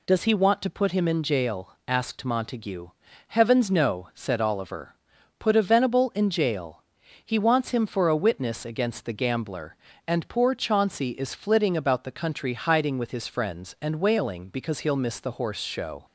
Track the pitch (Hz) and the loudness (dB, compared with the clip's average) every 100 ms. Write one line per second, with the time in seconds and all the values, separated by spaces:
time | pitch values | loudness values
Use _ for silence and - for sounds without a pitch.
0 | - 185 - 208 190 202 185 - 196 185 | 2 2 2 4 4 2 -4 -2 0 2
1 | 170 165 156 139 123 95 92 _ - 127 | 2 0 2 0 0 -2 -8 _ -2 -2
2 | 123 - 127 117 113 120 107 90 87 _ | -2 -8 -2 -2 -4 -8 -8 -8 -10 _
3 | _ - _ 226 214 254 202 185 131 92 | _ -20 _ 2 6 6 4 4 2 0
4 | 90 - - 117 110 101 95 85 - _ | -8 -10 -2 0 0 -2 -6 -10 -12 _
5 | _ _ _ _ 220 214 190 226 254 247 | _ _ _ _ 2 2 4 4 4 2
6 | 254 202 208 175 135 101 82 - _ _ | 2 0 0 2 0 0 -8 -14 _ _
7 | _ - - 220 214 262 - 240 220 196 | _ -20 -4 0 4 2 2 -2 0 2
8 | 170 156 202 - 123 113 120 117 120 - | 2 4 2 0 -4 -4 -8 -2 -2 -2
9 | - 107 123 120 104 90 78 - - - | -8 -2 0 0 -4 -8 -10 -16 -20 -16
10 | - 170 - 240 247 254 - 208 202 - | -2 -2 -2 0 0 0 0 0 0 -2
11 | 127 - 135 - - 220 208 170 139 127 | -4 -4 -8 -6 0 2 4 2 2 0
12 | 135 - 165 147 131 117 - 160 147 131 | -2 -6 -6 -4 -4 -4 0 2 2 -2
13 | 120 123 - - 104 85 95 - 151 156 | -4 -6 -6 -4 -4 -4 -12 -8 -6 0
14 | 196 220 127 90 92 131 - 151 151 139 | 0 0 -2 -6 -8 -8 -4 -2 0 0
15 | 123 - 127 - 117 104 - - 82 73 | -2 -4 -8 -4 -4 -4 -8 -6 -8 -10
16 | _ | _